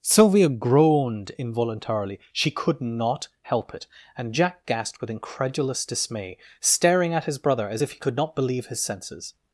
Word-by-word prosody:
Sylvia 205 -5 +7
groaned 130 -3 +3
involuntarily; 115 -5 -4
she 155 - +2
could 160 +1 -2
not 115 -1 -3 0.2
help - - -3
it, - - -12 0.3
and 120 -3 -7
Jack 180 +5 0
gasped 115 -2 -4
with - - -9
incredulous 130 +4 -4
dismay, 105 -6 -4 0.2
staring 175 -1 +5
at 160 -1 -1
his 155 -3 -3
brother 130 -7 0
as 110 +7 -3
if 140 - -1
he 145 - -16
could 135 - -3
not 155 +2 -2
believe 125 -3 -2
his - - -4
senses. - - -6
130 Hz, 165 wpm, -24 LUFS, 115-155 Hz, 0.3 s, Sylvia